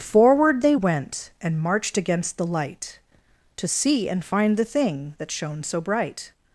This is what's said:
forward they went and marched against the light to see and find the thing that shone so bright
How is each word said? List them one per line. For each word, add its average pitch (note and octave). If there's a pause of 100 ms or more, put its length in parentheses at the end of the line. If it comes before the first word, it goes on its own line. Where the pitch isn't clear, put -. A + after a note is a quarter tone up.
forward C4+
they D4
went F3 (120)
and E3
marched F#3
against F3
the F3
light E3 (580)
to F#3
see C4
and F#3
find G#3+
the A3+
thing D3+
that D3+
shone D3+
so E3+
bright G3 (240)